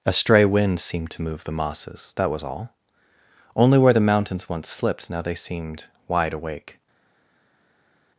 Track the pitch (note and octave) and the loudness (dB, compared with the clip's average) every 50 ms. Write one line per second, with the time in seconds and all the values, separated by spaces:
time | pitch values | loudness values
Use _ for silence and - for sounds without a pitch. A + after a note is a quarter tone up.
0 | _ A#2 F#2+ - - - A#2 G#2+ G#2 G2 G2 G#2 G#2 G2 F2+ F2 - - - E2+ | _ 0 0 0 4 6 6 6 6 6 4 2 2 2 0 -2 -2 -4 -4 -4
1 | E2 E2 - - E2 E2 D#2 D#2 - - D#2+ D#2 D#2 D2+ D2+ - - - - - | -6 -8 -8 -6 -6 -6 -6 -8 -8 -8 -6 -4 -6 -6 -6 -8 -10 -10 -12 -12
2 | - - - - F#2+ D#2+ D2 D#2 D2+ C2+ C2 D#2 A2 A#2 _ _ _ _ _ _ | -12 -10 -4 -2 -2 -2 -2 -6 -8 -8 -8 -10 -10 -12 _ _ _ _ _ _
3 | _ _ _ _ _ _ _ _ _ _ _ A#2 A#2+ C3 C#3 C3+ C3 B2+ A#2 A2+ | _ _ _ _ _ _ _ _ _ _ _ 2 4 6 6 6 6 6 6 6
4 | G#2+ G#2 G#2 G#2 G2+ - G2 F2+ - - F2 D#2+ D#2 - - - - A2 - - | 4 4 4 2 0 -2 -6 -8 -6 -6 -8 -6 -4 -4 -2 0 0 -2 -2 -4
5 | - - F2+ E2+ D#2+ E2+ F2 - - - F2+ E2+ E2 D#2+ D#2 D2+ - _ _ _ | -8 -8 -8 -6 -6 -6 -6 -6 -6 -6 -6 -8 -8 -10 -12 -14 -16 _ _ _
6 | _ - F2 F2 E2 D#2+ D#2+ D#2 D#2+ D#2+ D2+ - _ - - _ _ _ _ _ | _ -4 -2 -2 0 -2 -4 -8 -8 -8 -10 -10 _ -20 -20 _ _ _ _ _
7 | _ _ _ _ _ _ _ _ _ _ _ _ _ _ _ _ _ _ _ _ | _ _ _ _ _ _ _ _ _ _ _ _ _ _ _ _ _ _ _ _
8 | _ _ _ | _ _ _